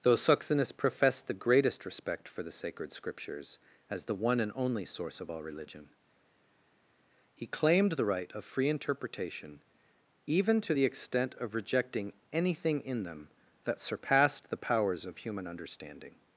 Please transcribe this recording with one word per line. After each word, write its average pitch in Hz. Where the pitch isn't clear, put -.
Though 123
Socinus 143
professed -
the 120
greatest 123
respect -
for -
the 82
Sacred 82
Scriptures -
as 95
the 110
one 117
and 107
only 127
source -
of 82
all 82
religion, 76
he -
claimed 175
the 135
right 92
of 107
free 135
interpretation 104
even 196
to 175
the 139
extent -
of 110
rejecting 113
anything 165
in 123
them 78
that -
surpassed -
the 107
powers 98
of 90
human 101
understanding. 82